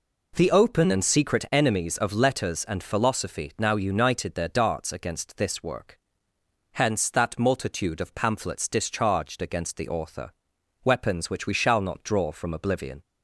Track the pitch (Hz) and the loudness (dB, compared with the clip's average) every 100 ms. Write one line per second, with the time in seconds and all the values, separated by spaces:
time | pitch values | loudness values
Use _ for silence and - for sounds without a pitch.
0 | _ _ _ - 180 180 226 - 175 190 | _ _ _ 2 6 6 4 4 2 2
1 | - 151 143 117 - 139 143 95 85 - | 2 2 2 -2 2 2 4 2 -2 -2
2 | 101 104 131 - 92 82 - 95 - 104 | -2 2 2 2 -4 -4 -4 -6 -2 2
3 | 123 - 92 - 73 - 110 104 95 98 | 2 0 -6 -8 -10 -2 0 0 0 2
4 | 123 123 92 87 82 - 110 78 - 90 | 2 2 -4 -4 -2 2 0 0 -6 -6
5 | 90 80 - - 101 - 85 60 - - | -6 -8 -10 -4 -4 -2 -8 -10 -14 -20
6 | _ _ _ _ _ _ _ - 120 107 | _ _ _ _ _ _ _ 0 0 2
7 | - - 120 - 120 131 101 - 92 82 | 0 0 0 2 0 2 -4 -4 -4 -4
8 | 90 - 113 107 90 - - 113 - - | -8 -2 -2 -2 -6 -6 -2 -2 -4 0
9 | 110 90 76 - 87 87 85 - 82 82 | 0 0 -2 -8 -6 -4 -6 -8 -6 -6
10 | 78 - 58 _ _ _ _ _ 127 123 | -6 -10 -14 _ _ _ _ _ 2 2
11 | - 87 - 92 - 98 127 113 95 - | 2 -2 -4 -6 -4 0 4 4 2 -6
12 | - 107 78 - 87 78 98 90 67 71 | 0 0 0 -4 -6 -4 -2 -2 -4 -12
13 | _ _ | _ _